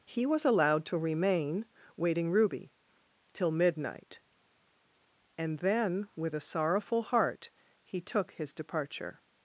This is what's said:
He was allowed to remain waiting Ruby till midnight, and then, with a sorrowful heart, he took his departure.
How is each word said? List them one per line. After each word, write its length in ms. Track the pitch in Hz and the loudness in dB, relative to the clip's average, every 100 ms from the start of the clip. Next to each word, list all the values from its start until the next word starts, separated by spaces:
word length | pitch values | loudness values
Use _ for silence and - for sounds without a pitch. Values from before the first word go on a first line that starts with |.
| - | -6
He 180 | - | -2
was 200 | 262 311 | 0 2
allowed 380 | 285 208 151 156 | 4 4 4 4
to 120 | 160 170 | 0 -2
remain 680 | 160 160 190 180 143 175 226 _ - | 0 0 2 2 0 -4 -6 _ -20
waiting 360 | - 170 165 165 | -2 0 2 2
Ruby 400 | 196 214 - - _ _ _ _ _ _ | 2 2 -2 -12 _ _ _ _ _ _
till 180 | - 175 | -2 -2
midnight, 680 | 160 175 151 135 - _ - _ _ _ _ _ _ _ _ _ _ _ - | 4 2 2 -6 -8 _ -20 _ _ _ _ _ _ _ _ _ _ _ -6
and 220 | 160 151 | -6 -2
then, 480 | 180 226 214 185 208 | 0 0 0 -2 -6
with 180 | - 160 | -6 -4
a 80 | 147 | -4
sorrowful 640 | - 170 156 196 - 233 | -4 -2 2 0 0 -4
heart, 480 | 220 240 151 - - _ _ _ | 2 2 2 -2 -18 _ _ _
he 180 | _ 185 | _ -8
took 300 | 170 214 185 | -2 -2 -2
his 240 | - 151 | -6 -8
departure. 680 | - 156 165 143 - 87 - _ _ | -8 -6 -4 -4 -8 -10 -12 _ _